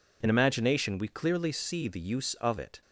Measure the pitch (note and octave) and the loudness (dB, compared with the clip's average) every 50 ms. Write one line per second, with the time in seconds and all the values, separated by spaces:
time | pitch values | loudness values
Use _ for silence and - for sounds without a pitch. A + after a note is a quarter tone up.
0 | _ _ _ _ - A2 A2 A#2+ B2+ C#3 C3 B2 A2+ B2 C#3+ C#3+ - A2+ G2 F#2+ | _ _ _ _ 2 4 4 6 4 4 2 2 2 2 2 2 0 -2 -2 -2
1 | G#2 G#2 _ - - D#3+ F3 F3 E3+ D#3+ C#3+ - - - F3 E3+ D3+ G#2+ F#2 F2+ | -4 -6 _ -2 0 0 0 2 0 -2 -4 -4 -6 -6 -4 -4 -4 -4 -4 -4
2 | E2 F#2+ A#2 C3 C3+ - - - - A#2 A2+ D2+ C2 - - - _ _ | -4 -2 -2 -2 -2 -4 -6 0 0 0 0 0 -6 -12 -14 -20 _ _